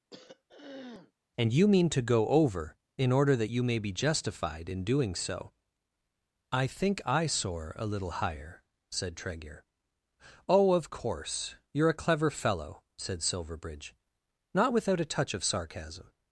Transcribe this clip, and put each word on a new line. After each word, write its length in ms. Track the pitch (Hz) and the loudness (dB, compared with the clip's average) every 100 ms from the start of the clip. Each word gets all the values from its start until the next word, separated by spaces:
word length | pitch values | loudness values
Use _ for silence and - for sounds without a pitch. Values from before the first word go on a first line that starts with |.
| _ - - - _ - 285 269 254 214 156 _ _ - | _ -20 -20 -20 _ -20 -16 -14 -14 -16 -20 _ _ -2
"And 160 | 117 | 0
you 140 | 131 208 | 4 6
mean 220 | 190 175 | 6 4
to 120 | 139 | 0
go 280 | 117 117 107 | 2 2 4
over 460 | 147 147 90 80 - _ - | 4 4 0 -8 -12 _ -2
in 140 | 131 | 2
order 240 | 131 143 | 4 4
that 160 | 131 110 | 4 2
you 140 | 120 | 0
may 160 | 123 117 | 0 0
be 140 | 104 | -2
justified 760 | 92 139 160 - - 82 80 85 | 0 0 0 -4 -4 -6 -4 -6
in 160 | 92 | -4
doing 300 | 92 139 113 | 0 2 2
so. 360 | 85 - 92 - _ _ _ _ _ _ _ _ _ _ | -2 -6 -8 -10 _ _ _ _ _ _ _ _ _ _
I 160 | 131 131 | 0 0
think 340 | - 196 196 - | 0 0 0 0
I 180 | 143 | 0
soar 480 | 160 - 98 85 78 - | 2 0 -2 -4 -8 -6
a 100 | 110 | -4
little 340 | 101 92 - | -2 -4 -2
higher," 420 | 98 76 78 - _ _ _ | -4 -4 -14 -18 _ _ _
said 260 | - 92 85 | -6 -6 -6
Tregear. 480 | 95 82 80 85 _ _ _ _ _ _ - - - | -8 -8 -12 -16 _ _ _ _ _ _ -20 -14 4
"Oh, 240 | 190 196 | 6 6
of 180 | 180 - | 4 0
course. 640 | - 120 80 - - - - _ | -6 -4 -4 -6 -8 -10 -14 _
You're 180 | 139 160 | 2 2
a 140 | 156 | 2
clever 280 | - 160 156 | 0 2 2
fellow," 500 | - 117 90 78 - _ - | 2 0 0 -4 -14 _ -12
said 240 | - 90 | -8 -4
Silverbridge, 720 | - 92 80 80 85 73 - _ _ _ _ _ _ | -4 -4 -6 -8 -8 -10 -14 _ _ _ _ _ _
not 200 | 180 254 | 2 4
without 300 | 233 - 180 | 2 2 0
a 100 | 160 | 0
touch 220 | - 131 | -2 -2
of 100 | 95 | -2
sarcasm. 680 | - 95 82 - 78 85 - _ _ | -2 -2 -4 -10 -12 -14 -18 _ _